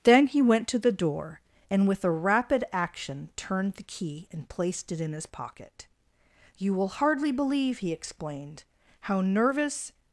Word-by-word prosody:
Then 250 +4 +10
he 285 +2 +2
went 225 -2 +5
to 250 - +1
the 245 +2 +4
door 160 -5 -3 0.3
and, 195 0 +4
with 195 -1 -1
a 180 - +4
rapid 220 - +2
action, 175 -6 -5
turned 190 0 -3
the 210 - -15
key 170 -2 -9
and 155 -5 -12
placed 180 0 -4
it 165 - -5
in 155 -1 -4
his 155 +1 -8
pocket. - - -14 0.7
'You 195 0 -1
will 195 0 0
hardly 295 +4 +1
believe,' 270 -2 0
he 180 -4 -4
explained, 150 -2 -9 0.4
'how 195 -2 0
nervous 275 +9 +1
195 Hz, 165 wpm, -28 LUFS, 170-250 Hz, 0.7 s, Then